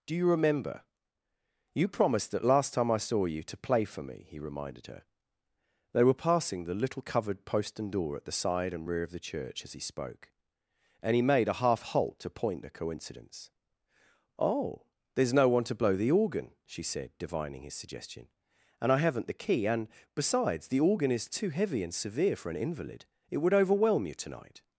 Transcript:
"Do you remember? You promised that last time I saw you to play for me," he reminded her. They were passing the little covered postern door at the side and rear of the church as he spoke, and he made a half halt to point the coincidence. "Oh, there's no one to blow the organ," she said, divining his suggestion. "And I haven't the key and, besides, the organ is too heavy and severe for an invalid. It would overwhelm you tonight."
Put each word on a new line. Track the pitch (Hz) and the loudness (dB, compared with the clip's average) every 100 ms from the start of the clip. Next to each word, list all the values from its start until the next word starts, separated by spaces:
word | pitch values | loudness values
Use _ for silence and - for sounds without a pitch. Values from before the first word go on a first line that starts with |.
"Do | - | -4
you | 170 175 | 2 4
remember? | 165 156 147 76 - _ _ _ _ _ _ _ _ _ | 6 4 2 -2 -8 _ _ _ _ _ _ _ _ _
You | - 185 | 0 0
promised | - 185 110 - | 2 2 2 0
that | 98 | 0
last | 117 139 139 | 4 4 4
time | - 120 | 0 2
I | 107 | 0
saw | - 113 | 2 0
you | 90 78 | 0 -2
to | - - | -8 -12
play | - 123 | 0 0
for | 104 - | 0 -6
me," | 67 53 - | -12 -12 -14
he | 76 | -10
reminded | 76 71 71 60 - | -8 -8 -10 -12 -16
her. | - _ _ _ _ _ _ _ _ _ | -16 _ _ _ _ _ _ _ _ _
They | 117 | 4
were | 123 131 160 | 4 4 2
passing | 170 - 92 | 2 0 -6
the | 85 | -4
little | 95 131 - | -2 -4 -4
covered | - 120 107 98 | -2 -2 -2 -6
postern | - 107 104 - 104 | -2 -2 -2 -6 -4
door | 95 80 | -2 -2
at | 71 | -4
the | - | -8
side | - 95 90 92 | -4 -2 0 -2
and | 87 80 | -4 -4
rear | 85 | -4
of | 85 | -4
the | 85 | -8
church | - 80 65 - | -8 -8 -8 -12
as | - | -14
he | 71 | -12
spoke, | - - 65 - - _ _ _ _ _ _ _ | -10 -8 -10 -12 -20 _ _ _ _ _ _ _
and | 107 120 | 2 2
he | |
made | 123 139 101 | 4 4 2
a | 98 | 2
half | 123 113 | 2 2
halt | - 143 87 - | 2 0 0 -4
to | - | -12
point | - 113 87 | -4 -4 -2
the | - | -10
coincidence. | - 82 78 - - 55 - - _ _ _ _ _ _ _ _ - | -6 -6 -6 -10 -16 -18 -20 -20 _ _ _ _ _ _ _ _ 0
"Oh, | 165 269 - - _ _ _ - | 2 2 -2 -8 _ _ _ 0
there's | 127 | 4
no | 139 131 | 6 6
one | 123 113 | 6 2
to | 113 | 2
blow | 110 95 | 2 4
the | 113 | 4
organ," | 180 214 90 64 _ _ | 4 2 -2 -6 _ _
she | - | -10
said, | 82 78 64 _ | -6 -6 -8 _
divining | 80 80 73 67 | -6 -4 -4 -8
his | 69 | -12
suggestion. | - - 65 - 60 60 _ _ _ _ _ | -14 -12 -12 -12 -16 -18 _ _ _ _ _
"And | 123 | 2
I | 131 | 4
haven't | 165 120 - | 2 0 -6
the | |
key | - - 160 101 | -8 -2 0 2
and, | 117 110 - _ - | -2 -4 -14 _ -6
besides, | 147 254 202 82 - | 0 0 0 -2 -2
the | 135 | 2
organ | 160 208 139 | 4 4 2
is | 117 - | 0 -2
too | - 202 | -4 -4
heavy | 143 208 127 | -2 -2 -2
and | 85 | -4
severe | - 104 113 185 117 | -6 -6 0 0 0
for | 85 | -4
an | 82 | -4
invalid. | 131 151 69 57 - _ _ | -4 -4 -8 -12 -18 _ _
It | 143 | -2
would | 170 | 4
overwhelm | 202 185 196 220 175 87 | 4 4 4 4 2 -2
you | |
tonight." | 69 76 60 - - _ | -6 -10 -12 -16 -20 _